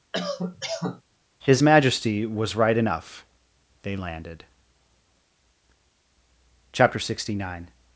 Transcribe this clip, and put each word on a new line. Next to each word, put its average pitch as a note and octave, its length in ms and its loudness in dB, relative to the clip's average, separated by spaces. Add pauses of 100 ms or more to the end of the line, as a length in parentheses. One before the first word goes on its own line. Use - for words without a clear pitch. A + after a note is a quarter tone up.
(1400)
"His C3+ 220 4
majesty C3 640 4
was G#2+ 320 -4
right A2+ 200 4
enough." G2+ 460 -4 (600)
They G2 120 -6
landed. E2 480 -10 (2250)
Chapter A#2+ 260 4
sixty - 340 -6
nine. F2+ 340 -8 (280)